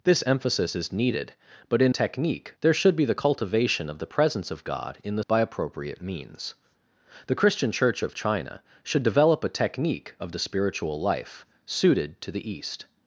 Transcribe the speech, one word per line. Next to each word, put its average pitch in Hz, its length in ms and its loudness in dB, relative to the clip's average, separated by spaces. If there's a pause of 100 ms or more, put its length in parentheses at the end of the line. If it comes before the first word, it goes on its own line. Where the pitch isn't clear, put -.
This 175 220 4
emphasis 127 500 0
is 87 160 -4
needed, 95 420 -2 (360)
but 120 120 2
in 127 120 6
technique 123 720 -2
there - 140 4
should 185 220 4
be 156 80 2
the 113 100 2
cultivation 110 760 0
of 76 120 -10
the 82 60 -6
presence 147 440 0
of 78 140 -8
God 64 400 -6
in 104 100 -4
the 107 120 -2
by 113 140 4
appropriate 76 600 -4
means. 85 520 -10 (760)
The 131 80 0
Christian 143 360 2
Church 120 320 0
of 87 120 -4
China 98 460 -4 (220)
should 143 200 -2
develop 143 400 4
a - 60 -2
technique - 680 -2
of 87 140 -8
the 87 60 -6
spiritual 87 600 -2
life 85 460 -4 (180)
suited 90 560 2
to - 100 -10
the 95 180 -6
East. - 360 -10 (220)